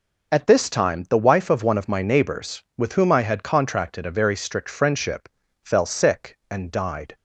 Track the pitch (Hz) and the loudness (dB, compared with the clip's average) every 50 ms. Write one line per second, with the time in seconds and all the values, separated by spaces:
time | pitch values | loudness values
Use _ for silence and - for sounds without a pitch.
0 | _ _ _ _ _ _ 151 147 - - 226 - - - - 127 98 90 85 85 | _ _ _ _ _ _ -2 0 6 6 6 6 4 -2 -2 0 0 0 0 -4
1 | 90 _ 123 110 107 123 147 185 185 - 165 120 107 117 110 104 95 - 104 95 | -2 _ 0 4 6 6 4 4 4 0 -2 0 2 0 0 0 -2 -2 -2 -2
2 | 95 101 123 143 135 - - - - - - - _ _ _ - 120 110 - 190 | 0 2 2 2 2 0 -4 -8 -10 -12 -14 -16 _ _ _ -4 -4 -2 0 0
3 | 185 185 160 131 113 104 110 104 - - - 151 135 127 - 104 87 82 - - | 2 4 2 2 2 0 -4 -4 -2 0 0 0 0 0 -2 -4 -6 -6 -8 -10
4 | 87 87 85 107 107 104 101 95 - - - - - - - - 143 147 143 - | -10 -6 -2 0 0 0 0 -2 -8 -6 -6 -8 -8 -8 -2 0 0 0 0 -2
5 | - - 69 - _ - _ _ _ _ _ _ _ - 113 98 87 - - - | -4 -6 -6 -8 _ -20 _ _ _ _ _ _ _ 0 0 0 0 0 -2 0
6 | - 147 82 - - - - _ _ _ 101 98 92 87 - 104 95 90 76 73 | 2 2 0 0 -10 -20 -20 _ _ _ -10 -10 -10 -6 -6 -6 -6 -4 -8 -10
7 | 76 - - _ | -12 -16 -18 _